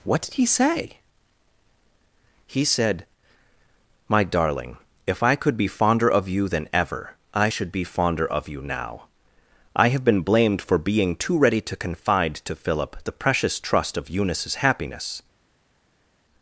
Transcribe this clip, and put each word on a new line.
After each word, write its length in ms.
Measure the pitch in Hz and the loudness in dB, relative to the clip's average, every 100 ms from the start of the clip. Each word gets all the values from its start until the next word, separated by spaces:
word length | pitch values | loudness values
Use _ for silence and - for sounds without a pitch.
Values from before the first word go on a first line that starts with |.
"What 200 | 92 143 | 0 -2
did 100 | - | -2
he 140 | - 240 | -2 0
say?" 500 | - 269 339 - - _ _ _ _ _ _ _ _ _ _ _ _ _ _ _ | 2 2 0 -6 -16 _ _ _ _ _ _ _ _ _ _ _ _ _ _ _
"He 180 | 135 | -2
said: 400 | 147 - 113 87 - _ _ _ _ _ _ _ _ _ _ | -2 0 0 -2 -8 _ _ _ _ _ _ _ _ _ _
'My 140 | 107 | 2
darling, 540 | 92 87 80 69 62 64 _ _ | 2 2 2 -2 -8 -16 _ _
if 160 | - 92 | -6 0
I 140 | 120 | 0
could 200 | 139 156 | 2 0
be 120 | 113 98 | 0 -2
fonder 420 | - 107 113 117 | 2 2 4 4
of 180 | 101 95 | 2 2
you 220 | 95 98 | -2 0
than 180 | 82 76 | -2 0
ever, 420 | 87 87 - - - _ | -2 -2 -6 -12 -20 _
I 160 | 104 107 | -2 0
should 240 | - 90 | -2 -4
be 100 | 92 | -4
fonder 420 | 87 - 87 80 | -4 0 0 0
of 220 | 78 73 76 | -2 -2 -4
you 140 | 71 | -10
now.'" 440 | 69 64 58 57 - _ _ _ _ _ _ | -8 -8 -8 -12 -20 _ _ _ _ _ _
I 140 | - 120 | 2 2
have 160 | 135 | 4
been 160 | 123 101 | 4 2
blamed 400 | 85 110 113 98 | 4 4 4 2
for 180 | - 90 | 0 0
being 380 | 87 107 92 82 | 2 0 0 -2
too 200 | - 175 | -2 2
ready 240 | 127 110 | 4 2
to 120 | - | -4
confide 600 | - 92 82 - 98 82 76 | -8 -8 -4 0 2 2 -4
to 180 | - | -10
Philip 400 | 80 - 78 71 - - | -6 -2 -2 -2 -6 -10
the 60 | |
precious 440 | - 139 131 98 - | -4 -2 0 -2 -4
trust 380 | - 95 - - | 2 2 2 -6
of 140 | 69 | -4
Eunice's 460 | 90 98 80 - - | -2 -2 -2 -6 0
happiness. 680 | 135 - 71 - - - _ _ _ _ _ _ _ _ _ _ _ _ | 0 0 -6 -10 -12 -12 _ _ _ _ _ _ _ _ _ _ _ _